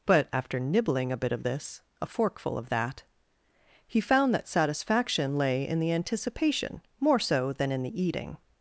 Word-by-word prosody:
But, 160 -8 +5
after 130 0 -2
nibbling 130 - +1
a - - -1
bit 125 0 -2
of 120 - -3
this, 130 +4 -5 0.2
a - - -3
forkful - - -2
of 115 +3 -9
that, 120 +2 -2 0.8
he 225 - +1
found 265 +2 +4
that - - -2
satisfaction 155 - +1
lay 135 -1 +1
in 165 +2 -1
the 165 +1 +1
anticipation 235 - -1 0.2
more 280 -2 +5
so 140 - +1
than 135 0 -1
in 130 -1 -2
the 130 +8 -5
eating. 170 -3 -3
150 Hz, 175 wpm, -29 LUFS, 130-215 Hz, 0.8 s, But